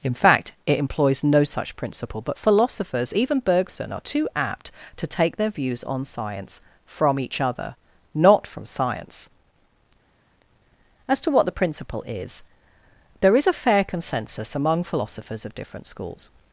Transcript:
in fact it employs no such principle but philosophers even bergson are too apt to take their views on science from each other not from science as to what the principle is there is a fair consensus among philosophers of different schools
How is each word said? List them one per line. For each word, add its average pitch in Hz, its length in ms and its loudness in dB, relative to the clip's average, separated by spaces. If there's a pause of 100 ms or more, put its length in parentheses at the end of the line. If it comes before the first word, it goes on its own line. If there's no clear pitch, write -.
in 131 100 0
fact - 380 4 (140)
it 143 140 2
employs 139 440 0
no 147 200 6
such - 320 -4
principle - 460 -8
but - 180 -6
philosophers 202 720 0
even 262 280 0
bergson 180 520 0
are 98 80 -8
too - 360 -2
apt - 340 -6 (260)
to - 100 -6
take 170 300 0
their 214 140 0
views 131 340 -4
on 131 200 -4
science 104 560 -6 (240)
from 139 340 0
each 131 220 -6
other 123 340 -4 (400)
not 180 320 6
from - 180 -14
science - 640 -2 (1800)
as 269 120 2
to - 100 -2
what 269 160 4
the 185 60 -4
principle - 560 -4
is 98 340 -8 (760)
there 196 160 6
is 285 100 4
a 370 60 6
fair 202 320 2
consensus 123 720 -4
among 160 280 2
philosophers 110 600 -4
of 104 80 -10
different - 320 -12
schools - 440 -6 (240)